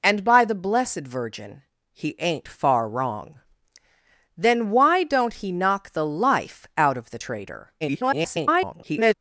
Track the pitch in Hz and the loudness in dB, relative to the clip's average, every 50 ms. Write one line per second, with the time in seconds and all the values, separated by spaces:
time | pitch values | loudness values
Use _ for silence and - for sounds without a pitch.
0 | - 196 208 208 190 233 240 247 240 214 220 190 175 196 214 247 254 - - 170 | 2 2 0 2 4 6 6 6 6 4 0 -4 -2 0 0 0 0 -2 -6 -10
1 | 143 127 123 131 120 113 - - 107 101 101 139 _ _ _ _ _ _ _ - | -10 -6 -6 -6 -6 -6 -8 -12 -16 -16 -18 -20 _ _ _ _ _ _ _ -8
2 | - 156 - - 160 175 165 123 _ - - _ - 143 131 117 113 110 107 127 | -8 -8 -6 -4 -4 -4 -4 -4 _ -16 -8 _ 2 2 2 2 0 -2 -4 -4
3 | 131 123 107 104 - - - 127 _ _ _ _ _ _ _ _ _ _ _ _ | -4 -4 -4 -8 -12 -16 -20 -20 _ _ _ _ _ _ _ _ _ _ _ _
4 | _ _ _ _ _ _ _ 165 175 233 240 240 226 202 208 247 277 302 349 370 | _ _ _ _ _ _ _ 0 2 2 2 2 0 2 4 4 4 6 4 2
5 | 359 294 277 262 240 233 - - - 190 180 175 185 190 196 196 _ - _ 160 | 2 2 2 0 0 0 -4 -6 -6 -6 -2 0 0 0 0 0 _ -8 _ -4
6 | 156 151 147 160 226 269 240 139 - - - - - - _ - 156 143 131 123 | -2 -2 -2 0 2 2 2 2 -2 -6 -16 -20 -20 -8 _ 2 2 2 2 -2
7 | 113 _ - 113 - - 120 104 98 - - 52 - _ _ _ - 196 277 - | -8 _ -14 -12 -10 -8 -8 -8 -10 -12 -14 -16 -18 _ _ _ -4 -4 -4 -2
8 | 247 254 277 - 160 - - 175 160 294 320 359 370 - - 165 - - 156 226 | -2 -2 0 -2 -4 -4 -4 -4 -2 0 0 0 -2 -4 -8 -16 -8 -8 -2 2
9 | 220 226 214 _ | 2 2 2 _